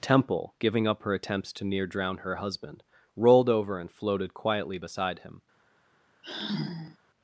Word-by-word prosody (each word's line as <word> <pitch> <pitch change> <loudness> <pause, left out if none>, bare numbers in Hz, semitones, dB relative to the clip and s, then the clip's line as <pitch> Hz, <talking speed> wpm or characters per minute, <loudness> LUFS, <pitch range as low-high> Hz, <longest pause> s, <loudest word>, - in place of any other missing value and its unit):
Temple, 135 -1 +3
giving 110 -1 +2
up 105 - 0
her 105 - -1
attempts 100 0 -3
to 100 - -8
near 95 -1 -1
drown 95 +1 -3
her 95 -1 -4
husband, 100 -2 -8 0.3
rolled 125 +2 +8
over 105 -4 +1
and 85 0 -11
floated 100 -3 -3
quietly 105 -3 -2
beside 90 0 -4
him. - - -19
100 Hz, 140 wpm, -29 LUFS, 95-110 Hz, 0.3 s, rolled